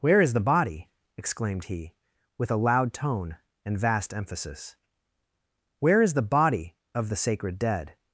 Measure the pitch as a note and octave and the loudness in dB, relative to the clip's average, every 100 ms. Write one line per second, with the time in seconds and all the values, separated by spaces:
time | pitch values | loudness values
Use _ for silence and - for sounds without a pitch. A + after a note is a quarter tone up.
0 | D3 G3+ D#3+ A#2 G2+ E3 B2+ D#2+ - _ | 6 6 6 4 4 2 2 -4 -14 _
1 | _ - - - A2 F#2+ - F2 D#2+ _ | _ -10 -10 -4 -2 -4 -6 -8 -8 _
2 | _ _ _ - A#2+ A2 A#2 B2 B2+ - | _ _ _ -6 -2 2 2 2 0 -2
3 | D3 A2+ E2+ D#2+ _ _ G#2 G2+ A2+ A2 | -2 -2 -4 -10 _ _ -4 0 0 0
4 | - G#2 G2+ F2+ D#2 - - _ _ _ | -2 -8 -8 -8 -10 -12 -16 _ _ _
5 | _ _ _ _ _ _ _ _ D3 G#3 | _ _ _ _ _ _ _ _ 2 4
6 | A3 C#3+ G#2 C#3+ D#3+ G#2+ E2 _ _ A#2+ | 4 2 0 2 2 0 -6 _ _ -6
7 | G#2+ G#2+ - G#2+ G2 F#2 A#2 F#2+ D2 - | -4 -2 -2 -2 -4 -2 -2 -2 -6 -18
8 | _ | _